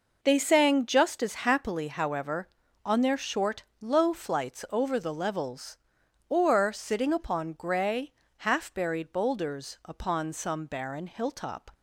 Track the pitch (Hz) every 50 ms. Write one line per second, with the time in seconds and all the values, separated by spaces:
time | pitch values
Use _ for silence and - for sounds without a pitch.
0 | _ _ _ _ _ 277 277 277 - - 320 302 294 285 285 277 247 - - 262
1 | 311 339 - - 240 208 - - - 240 262 277 - - 180 165 151 151 143 170
2 | 160 147 147 143 139 143 151 170 185 _ _ _ _ _ _ _ _ 196 214 233
3 | 254 262 269 269 - - - 214 196 208 214 - - _ _ _ 214 220 269 311
4 | 330 339 330 - - - 175 147 131 127 _ - - - - 226 269 269 269 233
5 | 165 165 151 151 175 208 208 185 143 127 123 135 - - - _ _ _ _ _
6 | _ _ _ _ _ _ 277 339 359 330 247 202 196 208 214 - - - 220 208
7 | 254 285 320 339 - - 185 165 160 165 156 - - 170 180 180 190 202 220 247
8 | 277 - _ _ _ _ _ _ - 214 247 320 - - _ 196 180 165 165 165
9 | 160 - - 185 202 247 277 208 165 147 143 139 139 - - _ - - 160 _
10 | - 196 170 160 156 160 156 - - 180 160 156 156 147 147 131 131 131 139 151
11 | 180 175 - - 226 277 294 - - 135 92 - _ - _ _